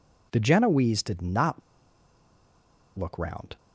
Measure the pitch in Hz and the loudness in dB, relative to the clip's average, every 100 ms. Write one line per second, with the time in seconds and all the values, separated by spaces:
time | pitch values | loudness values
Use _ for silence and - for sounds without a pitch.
0 | _ _ _ 120 110 175 240 143 120 107 | _ _ _ 0 4 4 4 2 2 0
1 | - 85 90 101 156 - _ _ _ _ | -4 -6 -2 0 0 -2 _ _ _ _
2 | _ _ _ _ _ _ _ _ _ - | _ _ _ _ _ _ _ _ _ -8
3 | 87 - 82 - - - _ | -8 -6 -6 -8 -14 -18 _